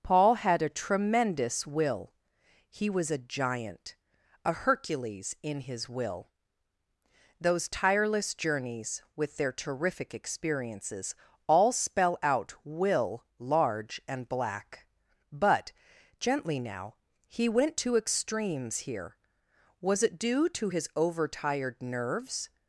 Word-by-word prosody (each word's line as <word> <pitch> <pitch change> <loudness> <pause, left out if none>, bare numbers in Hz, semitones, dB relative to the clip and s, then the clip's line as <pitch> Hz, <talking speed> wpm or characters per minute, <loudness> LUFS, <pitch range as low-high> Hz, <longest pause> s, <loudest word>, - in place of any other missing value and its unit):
Paul 190 +5 +8
had 180 -7 +3
a 155 - +2
tremendous 200 - +1
will. 150 0 -1 0.5
He 210 0 -3
was 180 -5 0
a 150 - 0
giant, 125 -3 -4 0.5
a 170 - +2
Hercules 135 - -1
in 150 -2 -4
his 125 -4 -6
will. 125 -1 -6 1.1
Those 175 0 +2
tireless 205 +2 +3
journeys 125 -8 -3
with 150 -1 -3
their 145 -4 +1
terrific 155 +7 -3
experiences, 120 - -4 0.3
all 190 +10 +8
spell 190 -8 +2
out 145 -1 +1
will 160 -6 0
large 120 -5 +1
and 130 -3 -7
black. 125 -6 -5 0.4
But, 175 +8 +3 0.5
gently 245 - 0
now, 105 -3 -9 0.3
he 235 0 0
went 265 +8 +3
to 245 -1 +1
extremes 205 - 0
here. - - -8 0.6
Was 200 +4 +2
it 200 -7 +2
due 260 +9 +3
to 215 - -2
his 170 -4 -2
overtired 150 -6 -1
nerves? 125 - -3
155 Hz, 115 wpm, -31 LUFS, 125-200 Hz, 1.1 s, Paul